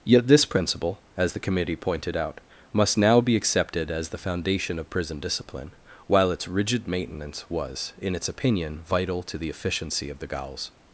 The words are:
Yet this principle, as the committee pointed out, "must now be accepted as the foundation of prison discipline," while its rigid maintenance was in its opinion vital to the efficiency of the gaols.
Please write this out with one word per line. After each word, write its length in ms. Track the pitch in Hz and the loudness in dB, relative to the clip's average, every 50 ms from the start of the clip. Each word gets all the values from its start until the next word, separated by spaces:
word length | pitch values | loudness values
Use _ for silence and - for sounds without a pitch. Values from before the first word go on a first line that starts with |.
| _ | _
Yet 240 | - 120 123 120 | 8 6 6 10
this 180 | 123 143 147 - | 8 6 6 6
principle, 580 | - - 95 87 - - - 73 85 - - _ _ - | 4 0 0 0 0 -2 -2 -2 -4 -4 -4 _ _ -2
as 180 | - 92 85 - | 0 0 0 0
the 60 | - | -2
committee 360 | - 98 92 90 87 78 85 | -2 0 0 0 0 0 -4
pointed 420 | - - 92 87 80 - 87 80 | -2 -2 -2 -2 0 -2 -4 -2
out, 240 | 82 78 76 - - - _ - - - _ - | -2 -4 -4 -6 -12 -20 _ -20 -20 -20 _ 2
"must 240 | 104 104 - - | 2 4 4 4
now 240 | 110 104 107 117 120 | 4 6 8 6 6
be 140 | 120 123 117 | 6 4 2
accepted 560 | 104 - - - 95 87 - - 85 80 78 | 2 2 2 0 0 0 0 -2 -4 -2 -2
as 180 | 82 80 82 - | -4 -4 -4 -6
the 80 | - | -8
foundation 640 | 87 - 95 87 90 82 95 95 95 - - 87 82 | -6 -4 -4 -4 -2 0 0 -2 -2 -2 -4 -4 -6
of 100 | 80 - | -6 -4
prison 300 | - 92 85 80 80 73 | -4 -4 -4 -4 -6 -8
discipline," 560 | 82 90 - - - - - 67 67 78 - - - - - - - | -6 -6 -6 -6 -6 -10 -12 -12 -12 -12 -16 -20 -20 -20 -20 -20 0
while 240 | - 98 95 95 90 | 4 4 6 6 4
its 160 | 87 - - | 2 -2 -6
rigid 400 | 90 90 98 104 104 120 117 98 | -4 -2 -2 0 0 -2 -2 -2
maintenance 640 | 90 90 92 85 69 78 76 73 73 73 - - - | -2 -4 -4 -4 -6 -10 -10 -10 -10 -12 -14 -10 -6
was 440 | 82 82 73 65 65 - - - - | -4 -4 -4 -6 -8 -10 -10 -10 -10
in 180 | - 95 98 90 | -6 -4 -4 -4
its 120 | 85 - | -2 -4
opinion 540 | - 87 - - 131 113 92 82 76 78 80 | -6 -6 -2 0 0 2 2 -2 -4 -6 -10
vital 400 | 82 - 92 90 92 90 90 90 90 | -4 -2 0 0 0 0 -2 -4 -6
to 140 | - - | -6 -8
the 120 | 80 82 78 | -6 -6 -6
efficiency 600 | 71 - - 95 - - 82 78 - - 71 71 | -6 -4 -4 -4 -4 -4 -6 -6 -6 -6 -6 -8
of 100 | 71 67 | -10 -10
the 80 | 80 | -8
gaols. 460 | 76 76 67 69 69 67 - - - _ _ _ _ | -8 -6 -8 -6 -8 -10 -10 -12 -12 _ _ _ _